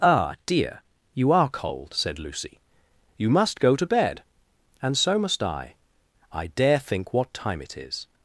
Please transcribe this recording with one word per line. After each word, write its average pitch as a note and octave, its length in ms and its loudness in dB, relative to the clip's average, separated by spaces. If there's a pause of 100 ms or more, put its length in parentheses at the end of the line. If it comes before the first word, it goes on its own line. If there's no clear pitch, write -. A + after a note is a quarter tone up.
"Ah, G#2 300 4 (120)
dear, B2 360 0 (320)
you C3 180 2
are E3 180 4
cold," C#2 440 -8
said D#2 260 -4
Lucy. - 420 -12 (540)
"You A2 140 0
must F#3+ 300 2
go C3 160 6
to F3 100 -2
bed; F#3 360 0 (600)
and C3 160 0
so G3 200 2
must G#3 240 -2
I. D2 340 -6 (560)
I E2 160 -6
dare C3+ 300 2
think F#2+ 360 -4
what B2+ 180 0
time F2+ 300 -6
it - 160 -14
is." C2 280 -12 (180)